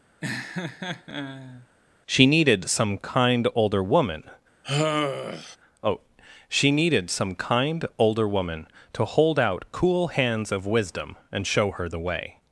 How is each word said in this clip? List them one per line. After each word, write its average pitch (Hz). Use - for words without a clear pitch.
She 131
needed 139
some 101
kind 123
older 104
woman, 98
oh 101
she -
needed 147
some 95
kind 143
older 110
woman 85
to 113
hold 151
out 101
cool 180
hands 117
of 101
wisdom 85
and 101
show 104
her 87
the 85
way. 85